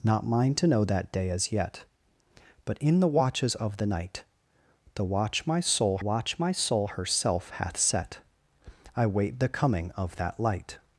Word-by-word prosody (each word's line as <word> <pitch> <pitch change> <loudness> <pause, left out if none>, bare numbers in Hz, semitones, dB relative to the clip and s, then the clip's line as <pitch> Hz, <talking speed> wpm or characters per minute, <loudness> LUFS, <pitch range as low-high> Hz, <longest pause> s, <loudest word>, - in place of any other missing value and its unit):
Not 110 -1 +2
mine 120 +4 +2
to 175 +3 +3
know 130 -10 +4
that 100 -3 -2
day 95 -1 -2
as 90 0 -1
yet; 105 -5 -3 0.8
But - - -5
in 160 +5 +4
the 180 - +6
watches 130 -5 +2
of 110 -2 -5
the 105 - -2
night, 95 -2 -4 0.7
The 105 - -2
watch 100 +3 -1
my 160 +1 +1
soul 105 - +3
watch 105 +3 -2
my 170 +1 0
soul 110 - +1
herself 90 -3 0
hath - - -6
set, - - +2 0.8
I 120 -1 +3
wait 100 +3 -1
the 130 - +2
coming 100 - -1
of 90 -4 -6
that 90 +3 -5
light. 110 -5 -3
110 Hz, 175 wpm, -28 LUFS, 95-130 Hz, 0.8 s, the